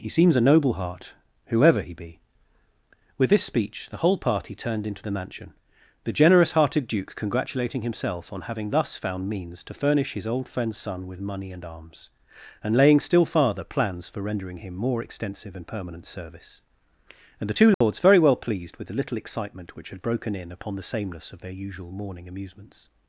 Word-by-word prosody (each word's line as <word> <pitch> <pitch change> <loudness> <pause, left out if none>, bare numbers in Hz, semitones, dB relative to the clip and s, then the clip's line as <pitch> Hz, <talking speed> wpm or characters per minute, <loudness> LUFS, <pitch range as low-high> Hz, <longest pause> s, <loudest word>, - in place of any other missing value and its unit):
He - - -7
seems 170 -1 +5
a 125 - +4
noble 140 0 +6
heart, 90 -2 -8 0.4
whoever 145 +9 +6
he 90 - -12
be." 85 -1 -15 1.0
With 130 - +4
this 205 - +5
speech 110 -2 -3
the - - -9
whole 185 +4 +3
party 100 - -2
turned 110 0 -4
into 100 -2 -8
the 105 - -5
mansion; 95 -2 -8 0.5
the - - -3
generous 170 +3 +7
hearted 150 -4 +3
duke 105 -4 -4
congratulating 125 +2 -3
himself 105 -6 -5
on 95 +2 -9
having 110 -2 -5
thus - - +1
found 95 +1 -5
means 90 -4 -8
to - - -12
furnish 145 -1 +1
his - - -7
old 125 +3 -3
friend's 115 -2 -3
son 95 -6 -7
with 90 0 -12
money 95 -1 -7
and 90 -1 -12
arms, 80 -1 -15 0.5
and 110 +1 0
laying 145 +3 +8
still 175 +3 +4
farther 145 -10 +1
plans 90 -3 -3
for 100 - -8
rendering 100 -3 -5
him 90 +2 -12
more 115 +5 -2
extensive 100 -2 -9
and 85 -3 -12
permanent 90 -6 -9
service, 85 -3 -13 0.8
and - - -5
the 105 - -2
two 220 0 +9
lords 120 - +3
very 185 +1 +8
well 145 -6 +6
pleased 95 -7 -6
with - - -11
the - - -10
little - - -3
excitement 95 -4 -8
which - - -13
had 95 - -13
broken 115 -2 -3
in 90 -3 -8
upon 100 +3 -9
the 95 -3 -6
sameness 95 -7 -6
of 85 - -17
their 95 +1 -11
usual 95 -2 -10
morning 95 -3 -10
amusements. 95 +2 -14
105 Hz, 195 wpm, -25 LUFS, 90-125 Hz, 1.0 s, two